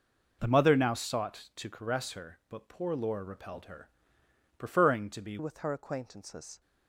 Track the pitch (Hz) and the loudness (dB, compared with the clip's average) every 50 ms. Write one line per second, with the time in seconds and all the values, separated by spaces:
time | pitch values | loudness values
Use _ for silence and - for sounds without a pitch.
0 | _ _ _ _ _ _ _ _ - 117 127 143 139 156 151 131 131 120 117 - | _ _ _ _ _ _ _ _ 0 6 6 8 8 8 8 8 6 2 2 -2
1 | - - - 117 107 101 - - - - _ - - 107 - - 110 110 123 127 | -4 -4 -2 -2 -2 -4 -8 -14 -20 -20 _ -12 -12 -12 -10 -8 -4 -2 -2 -2
2 | 127 - - 98 85 80 85 _ _ _ - 110 _ _ - - 175 175 165 135 | -2 -6 -10 -12 -14 -14 -18 _ _ _ -16 -16 _ _ -10 -8 -6 -4 -4 -2
3 | 113 110 110 101 95 92 98 - - 104 82 - - - 87 73 - _ _ _ | -2 -4 -4 -4 -6 -10 -12 -14 -12 -14 -14 -14 -14 -16 -18 -18 -18 _ _ _
4 | _ _ _ _ _ _ _ _ _ _ _ _ - - - 180 180 151 127 110 | _ _ _ _ _ _ _ _ _ _ _ _ -14 -2 4 6 6 6 4 2
5 | 104 101 - 113 98 107 104 104 151 151 _ - - 151 143 139 - - 147 131 | -2 -8 -10 -10 -10 -10 -10 -8 -8 -10 _ -6 -6 -6 -6 -6 -6 -8 -8 -8
6 | 123 _ - 101 95 - - 85 - - - _ _ _ _ _ _ | -8 _ -16 -18 -16 -14 -16 -14 -16 -16 -20 _ _ _ _ _ _